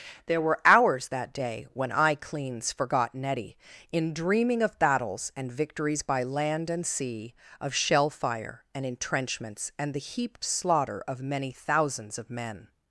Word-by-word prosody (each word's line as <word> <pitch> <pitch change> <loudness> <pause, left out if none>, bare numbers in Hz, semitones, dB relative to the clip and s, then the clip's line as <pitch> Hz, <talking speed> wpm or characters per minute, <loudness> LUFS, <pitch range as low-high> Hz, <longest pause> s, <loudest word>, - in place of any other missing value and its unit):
There 165 -1 +1
were 160 0 +2
hours 225 - +9
that 125 -2 -5
day 120 -5 -5
when 130 0 -3
I 155 +4 +5
cleans 135 -6 -5
forgot 120 0 0
Nettie, 130 -6 -5 0.3
in 165 -1 -1
dreaming 220 +8 +2
of 215 - 0
battles 135 -7 +2
and 130 -2 -7
victories 150 +2 -2
by 135 -3 0
land 150 +5 -2
and 170 +1 -3
sea, 120 -6 -4 0.2
of 140 -2 -5
shell 150 -2 +5
fire, 115 -6 -5
and 135 -1 -6
entrenchments, 125 -3 -4
and 145 0 -4
the 145 - -3
heaped 200 - -7
slaughter 160 -7 +1
of 135 -1 -6
many 135 -1 -4
thousands 135 -6 -1
of 120 -1 -11
men. 115 -6 -9
135 Hz, 160 wpm, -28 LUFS, 125-155 Hz, 0.3 s, hours